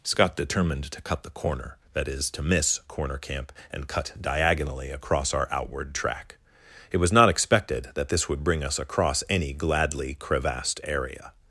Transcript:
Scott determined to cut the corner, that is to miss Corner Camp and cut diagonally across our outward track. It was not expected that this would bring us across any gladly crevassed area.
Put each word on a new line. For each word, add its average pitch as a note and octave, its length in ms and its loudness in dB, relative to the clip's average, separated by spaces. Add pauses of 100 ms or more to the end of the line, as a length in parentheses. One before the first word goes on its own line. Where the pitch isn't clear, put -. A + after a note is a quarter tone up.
Scott - 320 4
determined D2+ 500 0
to - 160 -10
cut - 220 -4
the - 60 -14
corner, - 480 -4 (160)
that C#2+ 140 -2
is C2+ 240 -4
to - 100 -8
miss D#2 460 2
Corner C#2 300 -6
Camp C2+ 340 -8 (200)
and C#2 160 -8
cut - 320 -4
diagonally C#2+ 680 0
across C#2+ 440 -2
our C#2+ 180 0
outward C#2 420 -6
track. - 440 -6 (540)
It F#2 60 0
was F2 140 4
not A#2 180 8
expected F2 640 2
that C#2+ 160 -2
this - 180 2
would D2 160 -2
bring D#2+ 200 2
us C#2 160 -2
across C#2 500 0
any D#2+ 240 0
gladly C#2+ 640 0
crevassed C2 680 -2
area. C2+ 480 -6 (180)